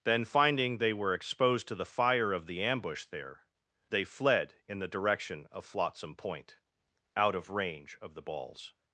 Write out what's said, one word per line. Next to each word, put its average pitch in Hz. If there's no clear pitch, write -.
Then, 117
finding 135
they 110
were 101
exposed 123
to 117
the 90
fire 120
of 85
the 87
ambush 107
there, 67
they 101
fled 120
in 101
the 92
direction 95
of 95
Flotsam 85
Point, 82
out 104
of 85
range 90
of 82
the 78
balls. 67